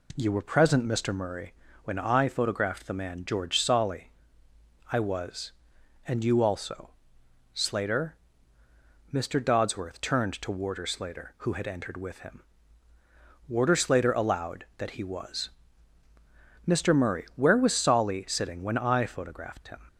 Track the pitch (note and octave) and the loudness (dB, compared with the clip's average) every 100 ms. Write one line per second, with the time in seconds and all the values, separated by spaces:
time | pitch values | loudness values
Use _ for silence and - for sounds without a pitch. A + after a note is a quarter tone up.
0 | _ - A2 G2+ - D3 D#3+ C3+ A#2 A2 | _ -2 0 0 0 4 6 6 2 -2
1 | - F#2+ F2+ F2+ F2+ - - - - F#2+ | -2 -4 -6 -8 -12 -18 -20 -14 -6 -4
2 | G#2+ B2+ C3+ - A#2 G#2 G2+ F#2+ - F#2+ | 2 2 2 0 0 0 -2 -2 -8 -8
3 | F#2+ F2+ F2+ G#2 F2 - - A#2+ G#2+ E2+ | -6 -8 -4 -4 0 0 4 2 2 -4
4 | - _ _ - - - - _ - A#2+ | -14 _ _ -20 -20 -20 -20 _ -4 -2
5 | G#2 F#2 F2+ - - _ _ - - - | 0 -4 -6 -10 -14 _ _ -20 -20 -16
6 | - A#2+ A#2 A#2 A2 F#2+ - - - _ | -6 -2 2 4 4 0 -6 -12 -16 _
7 | _ - _ _ _ - - G#2+ G2+ A#2 | _ -20 _ _ _ -6 -2 -2 0 0
8 | D#3+ - _ _ _ _ _ - _ - | -2 -10 _ _ _ _ _ -20 _ -20
9 | _ C#3 - D3 B2 A#2 A2 - E2+ - | _ -4 0 0 4 4 2 -2 -10 -8
10 | - C3 G#2 - - F#2 F#2+ F2+ F2 - | 0 0 0 -4 -6 -4 -4 -4 -6 -6
11 | F2+ E2+ - _ A#2+ F#2 G#2 F2+ - F2+ | -8 -10 -16 _ -4 -4 -6 -8 -10 -8
12 | F#2 - - - _ _ _ - _ - | -10 -10 -16 -18 _ _ _ -20 _ -20
13 | _ - - - - A#2 C3 F3 - C3 | _ -20 -20 -20 -4 2 4 4 6 4
14 | A#2+ A#2 A2 F2+ E2+ F#2 - - G2 - | 4 2 2 0 -2 -10 -16 -10 -10 -8
15 | F#2+ F2+ - - - - _ _ - _ | -8 -8 -8 -10 -10 -12 _ _ -20 _
16 | _ - _ - - - - E3+ - D3 | _ -20 _ -20 -20 -8 0 2 4 4
17 | A#2+ F2 - - C#3 A#3 B3+ - - A#2 | 4 0 -8 2 4 6 4 2 4 4
18 | G#2+ F#2+ - - F#2 F2 F#2+ A#2 A#2+ B2 | 2 -4 -4 -4 -4 -4 -2 -2 2 0
19 | A2+ - E2+ E2 E2+ - - - - | 0 -6 -12 -12 -14 -14 -18 -18 -18